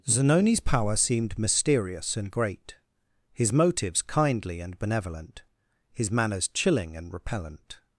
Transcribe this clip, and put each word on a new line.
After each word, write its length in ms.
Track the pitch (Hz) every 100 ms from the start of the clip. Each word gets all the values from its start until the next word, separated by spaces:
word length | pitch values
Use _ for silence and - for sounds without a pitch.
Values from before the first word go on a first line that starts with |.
| -
Zanoni's 520 | 117 139 165 214 233
power 380 | - 131 104 107
seemed 420 | - 117 113 -
mysterious 760 | 104 - - 135 95 90 - 110
and 160 | 101
great, 460 | 120 110 90 - - _ _ _ _ _
his 180 | - 113
motives 500 | 135 175 170 95 -
kindly 600 | - - 151 117 90 85
and 180 | 87 92
benevolent, 640 | 104 113 92 80 80 - _ _ _ _ _
his 180 | - 107
manners 380 | 117 113 95 -
chilling 480 | - 196 139 82 80
and 180 | 85
repellent. 680 | 90 - 113 80 76 _ - _